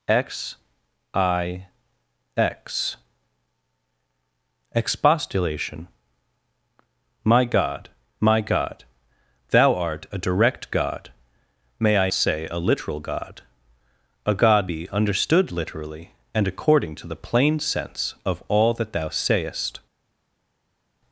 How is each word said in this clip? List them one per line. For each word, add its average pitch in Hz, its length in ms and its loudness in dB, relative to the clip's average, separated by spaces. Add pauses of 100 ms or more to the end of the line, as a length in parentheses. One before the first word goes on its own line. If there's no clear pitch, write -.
X - 480 0 (580)
I 90 540 0 (680)
X. - 640 -2 (1800)
EXPOSTULATION. 90 1160 0 (1300)
My 123 220 6
God, 80 440 -2 (300)
my 110 220 4
God, 90 420 -4 (680)
thou 127 240 6
art 82 360 -4
a 101 60 -6
direct 95 540 0
God, - 400 -2 (680)
may 107 180 2
I 95 140 2
say 80 380 -2
a 85 80 -4
literal 85 420 -2
God, - 420 -8 (840)
a 107 80 2
God 104 340 4
be 85 240 -6
understood 107 640 0
literally 80 600 -6 (200)
and 107 120 2
according 101 500 2
to - 100 -14
the 82 100 -8
plain 147 440 0
sense - 540 -6 (120)
of 90 220 -2
all 110 260 4
that 113 180 -6
thou 80 160 -2
sayest? - 720 -4 (1300)